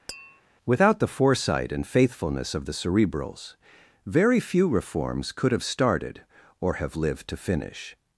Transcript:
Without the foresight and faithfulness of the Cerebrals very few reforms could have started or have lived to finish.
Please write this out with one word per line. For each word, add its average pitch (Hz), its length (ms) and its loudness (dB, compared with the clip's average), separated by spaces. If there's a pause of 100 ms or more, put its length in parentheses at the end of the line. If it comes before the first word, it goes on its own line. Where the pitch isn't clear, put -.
(640)
Without 196 340 4
the 117 80 2
foresight 95 640 2
and 71 140 -2
faithfulness 85 680 0
of 76 120 -6
the 78 80 -6
Cerebrals 85 800 -2 (480)
very 196 360 2
few 185 260 2
reforms 76 680 -2
could 127 200 0
have 92 100 -2
started 80 600 -2 (380)
or 87 140 0
have 73 220 -6
lived 78 300 -2
to - 100 -8
finish. 65 580 -6 (220)